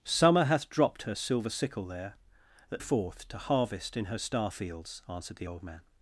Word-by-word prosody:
"Summer 170 0 +7
hath 150 0 +3
dropped 150 - +2
her 110 - -4
silver 115 +2 -1
sickle 115 -3 -3
there, 90 +2 -10 0.5
that - - -7
Forth - - -2
to - - -10
harvest 120 -7 0
in 110 - -1
her 115 +2 -5
star 110 -6 -1
fields," 85 -4 -9
answered 90 -1 -9
the 90 - -8
old 85 0 -10
man. 80 -3 -13
105 Hz, 190 wpm, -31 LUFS, 90-135 Hz, 0.5 s, Summer